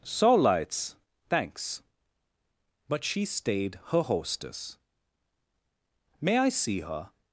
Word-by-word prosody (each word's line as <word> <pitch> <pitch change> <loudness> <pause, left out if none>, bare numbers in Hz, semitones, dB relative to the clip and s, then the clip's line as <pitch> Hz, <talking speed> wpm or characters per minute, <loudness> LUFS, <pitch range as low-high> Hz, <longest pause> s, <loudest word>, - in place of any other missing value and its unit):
"So - - +5
lights, - - +3 0.3
thanks." - - -2 1.1
But 150 0 -2
she 200 +6 0
stayed 100 - -2
her 170 +1 +5
hostess." 165 - -3 1.4
May 195 +10 +3
I 260 +1 +5
see 120 - +1
her 80 - -9
160 Hz, 100 wpm, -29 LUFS, -, 1.4 s, So